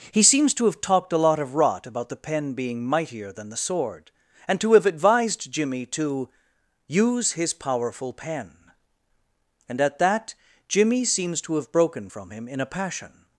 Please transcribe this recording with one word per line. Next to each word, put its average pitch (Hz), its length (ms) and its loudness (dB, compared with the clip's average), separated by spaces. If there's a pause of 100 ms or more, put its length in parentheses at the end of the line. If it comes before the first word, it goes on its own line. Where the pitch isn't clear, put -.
(100)
He 214 120 4
seems 277 320 6
to 240 100 0
have 202 160 2
talked 185 320 2
a 170 40 0
lot 160 220 4
of 135 140 -6
rot 135 320 2
about 120 240 -8
the 135 60 -8
pen 151 380 -6
being 120 320 -6
mightier 123 460 -4
than 107 180 -14
the 107 80 -10
sword, 123 520 -4 (380)
and 190 120 -2
to 220 140 4
have 202 140 8
advised 196 640 0
Jimmy 131 360 -4
to" 139 420 -4 (580)
use 226 460 0
his 160 200 -4
powerful 123 580 -4
pen." 123 600 -12 (960)
And 123 100 -6
at 139 200 0
that 202 340 0 (340)
Jimmy 226 380 2
seems 175 360 -2
to 165 140 -4
have 151 160 -4
broken 160 380 2
from 92 220 -14
him 110 180 -12
in 135 140 -6
a 131 40 -2
passion. 175 600 -10 (140)